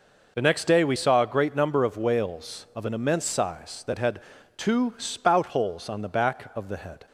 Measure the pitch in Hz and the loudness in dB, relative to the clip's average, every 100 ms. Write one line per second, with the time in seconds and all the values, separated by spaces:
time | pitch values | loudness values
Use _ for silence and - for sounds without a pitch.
0 | _ _ _ - 139 165 - 170 156 127 | _ _ _ 2 2 2 4 4 6 2
1 | 147 127 117 131 147 143 147 143 123 104 | 4 4 4 2 0 0 0 2 0 0
2 | 117 120 101 82 - - - 120 110 113 | 0 2 0 -6 -12 -16 -14 -8 -6 -4
3 | 131 170 - - 95 80 - - - 110 | -2 -2 -2 -2 -4 -6 -16 -12 -8 -2
4 | 120 120 - - _ - 202 233 247 - | -2 -4 -18 -20 _ -6 0 0 0 -4
5 | - - 175 175 165 135 104 85 - 104 | -12 0 2 2 2 -2 -2 -4 -8 -8
6 | 104 110 123 - - - 98 98 92 78 | -2 0 0 -2 -12 -12 -8 -10 -10 -18
7 | - | -20